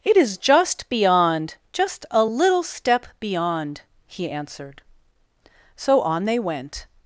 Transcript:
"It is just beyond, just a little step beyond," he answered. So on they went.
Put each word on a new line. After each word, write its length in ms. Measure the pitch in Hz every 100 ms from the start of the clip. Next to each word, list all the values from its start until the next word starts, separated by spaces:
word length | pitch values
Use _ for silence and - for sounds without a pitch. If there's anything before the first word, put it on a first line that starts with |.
"It 140 | - 403
is 220 | 247 190
just 500 | - 294 359 - -
beyond, 680 | 233 196 180 170 160 156 - _
just 340 | - 381 - -
a 160 | 220
little 400 | 220 233 370 359
step 440 | 320 - 247 240 - _
beyond," 600 | 214 180 170 165 147 147 _ _ _
he 240 | - 170
answered. 540 | 147 147 - 139 139 _ _ _ _ _ _ _ _ _
So 280 | - - 269
on 220 | 160 160
they 140 | 208 240
went. 460 | 190 147 139 - - _